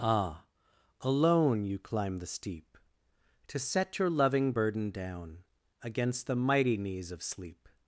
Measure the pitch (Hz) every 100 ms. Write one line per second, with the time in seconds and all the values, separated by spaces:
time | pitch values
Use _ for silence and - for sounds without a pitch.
0 | 113 110 92 78 _ _ _ _ _ _
1 | 131 139 160 170 151 110 101 98 - 113
2 | 98 92 87 - 107 82 _ - _ _
3 | _ _ _ _ - 139 - 190 190 -
4 | 185 156 135 135 135 113 110 107 104 98
5 | 92 87 85 85 _ _ _ _ 120 113
6 | 123 123 - 123 127 139 127 107 98 92
7 | 87 87 - - 87 82 _ _